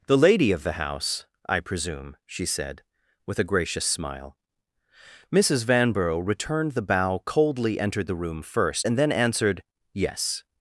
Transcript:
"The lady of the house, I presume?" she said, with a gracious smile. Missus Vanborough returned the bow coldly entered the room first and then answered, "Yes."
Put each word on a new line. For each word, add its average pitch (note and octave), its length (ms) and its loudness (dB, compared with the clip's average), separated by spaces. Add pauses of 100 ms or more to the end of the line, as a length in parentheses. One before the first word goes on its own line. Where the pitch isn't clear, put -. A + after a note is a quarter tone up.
"The C#3 100 6
lady E3 340 6
of D#2 120 -2
the E2 100 -2
house, D2 520 -6 (220)
I F#2 120 0
presume?" D#2+ 640 -6
she - 200 -8
said, C#2+ 360 -6 (460)
with G2+ 100 -4
a A2 60 0
gracious F2 420 -2
smile. C#2 500 -6 (960)
Missus E3+ 320 2
Vanborough A2 580 2
returned D3+ 520 -2
the A#2+ 100 -2
bow F#2 400 0
coldly B2+ 580 0
entered G2+ 280 -2
the F#2+ 80 -4
room E2 260 -6
first - 480 -2
and A#2+ 140 0
then D3 120 2
answered, A2 520 0 (320)
"Yes." - 480 -4 (180)